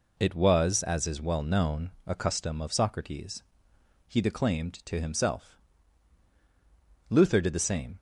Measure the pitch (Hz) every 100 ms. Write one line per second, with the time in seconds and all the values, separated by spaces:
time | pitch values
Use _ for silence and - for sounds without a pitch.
0 | _ _ 95 85 95 85 85 95 - 85
1 | 82 73 80 82 73 98 80 76 90 -
2 | - 90 95 - 85 78 76 - 107 -
3 | - 73 92 - _ _ _ _ _ _
4 | _ 120 101 - 127 80 85 - - 85
5 | 80 78 117 57 - _ _ _ _ _
6 | _ _ _ _ _ _ _ _ _ -
7 | _ 123 185 107 87 82 - 90 60 92